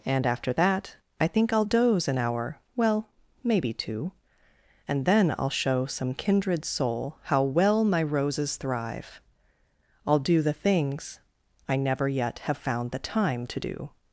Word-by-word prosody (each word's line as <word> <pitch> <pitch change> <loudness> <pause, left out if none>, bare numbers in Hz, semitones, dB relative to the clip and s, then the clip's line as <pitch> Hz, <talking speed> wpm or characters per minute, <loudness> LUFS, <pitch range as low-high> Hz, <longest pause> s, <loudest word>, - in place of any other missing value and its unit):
And 135 0 +1
after 125 +1 0
that 190 +5 +1 0.2
I 160 - +4
think 225 +5 +1
I'll 215 -1 +4
doze 225 -4 +3
an 135 -2 0
hour, 120 +3 -2 0.2
well, 220 -2 +2 0.3
maybe 200 - +1
two, 115 - -5 0.7
And 140 -2 -1
then 190 -4 +5
I'll 135 - -1
show 130 -2 +1
some 130 -1 -3
kindred 190 -3 +1
soul 130 +3 -2
how 135 -2 +2
well 195 +11 +4
my 175 -6 +3
roses 145 -1 0
thrive; 120 -4 -6 0.9
I'll 150 0 +5
do 160 +4 +3
the 150 -1 +1
things 155 -3 -1 0.5
I 135 - +1
never 135 0 0
yet 125 -4 -2
have 150 - -3
found 120 -3 -3
the 130 - -5
time 140 - -1
to - - -6
do. - - -7
145 Hz, 155 wpm, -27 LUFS, 130-195 Hz, 0.9 s, then